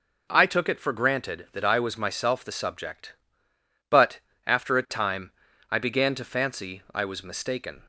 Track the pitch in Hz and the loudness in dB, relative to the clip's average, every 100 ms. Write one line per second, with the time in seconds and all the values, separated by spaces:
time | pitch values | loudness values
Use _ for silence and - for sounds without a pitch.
0 | _ _ _ 151 185 180 - 123 147 113 | _ _ _ 4 6 4 0 -2 -4 0
1 | 127 135 98 85 - 98 101 117 120 107 | 0 0 -4 -10 -10 -2 2 2 0 -4
2 | 101 - 120 127 - - 95 85 82 - | -4 -2 -2 -2 -4 -6 -6 -6 -12 -12
3 | - - _ _ _ _ _ _ _ 143 | -20 -20 _ _ _ _ _ _ _ 6
4 | 120 - _ _ - 127 - 127 123 117 | 6 2 _ _ 0 0 2 0 0 -2
5 | 101 95 95 _ _ _ _ 110 120 131 | -2 -2 -8 _ _ _ _ -4 0 2
6 | 135 131 120 127 135 - 95 95 - - | 0 0 -6 -4 -4 -4 -12 -12 -8 -4
7 | 101 92 92 87 - 127 - 71 | -4 -6 -10 -8 -6 -6 -8 -12